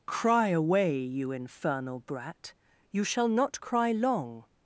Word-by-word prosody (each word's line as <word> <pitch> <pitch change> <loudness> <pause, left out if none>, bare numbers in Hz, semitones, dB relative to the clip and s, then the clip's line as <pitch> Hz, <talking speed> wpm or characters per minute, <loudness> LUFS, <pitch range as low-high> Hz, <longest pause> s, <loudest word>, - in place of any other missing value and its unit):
'Cry 230 -1 +3
away, 170 -2 +3
you 130 +1 -4
infernal 130 0 -5
brat! 115 - -11 0.3
You 200 +1 -1
shall 235 +3 +1
not 245 +5 +1
cry 235 -1 +1
long!' 215 - -1
175 Hz, 130 wpm, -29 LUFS, -, 0.3 s, Cry